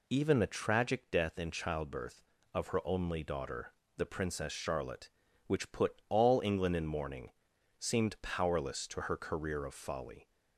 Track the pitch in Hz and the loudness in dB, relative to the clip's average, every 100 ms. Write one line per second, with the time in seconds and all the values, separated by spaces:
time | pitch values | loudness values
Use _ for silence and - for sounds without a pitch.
0 | _ 131 151 139 95 - - 110 123 127 | _ 0 6 6 4 0 2 2 2 -2
1 | _ 87 82 - 82 - - 80 76 69 | _ 2 2 -2 -6 -4 -2 -2 -2 -6
2 | 60 - _ _ _ 90 - 90 - 92 | -8 -12 _ _ _ -4 0 -2 0 0
3 | 87 82 78 69 65 62 - _ _ - | 0 -2 -2 -6 -4 -8 -10 _ _ -6
4 | - - 90 - 76 - - 80 64 62 | -6 -2 -4 -2 -6 -4 0 0 -2 -8
5 | - _ _ _ - 95 - - 95 - | -14 _ _ _ -2 -2 -2 0 0 0
6 | _ 104 120 127 104 101 92 87 78 76 | _ 4 6 4 2 2 2 2 0 -2
7 | 69 65 60 _ _ _ _ _ - 120 | -4 -8 -12 _ _ _ _ _ -2 2
8 | 110 - - - 90 85 67 - - - | 2 -2 -8 0 2 2 0 -6 -8 -8
9 | - 82 - 82 78 73 69 - - 69 | -4 -4 -2 -4 -2 -4 -6 -8 -8 -6
10 | 60 - - _ _ | -8 -14 -20 _ _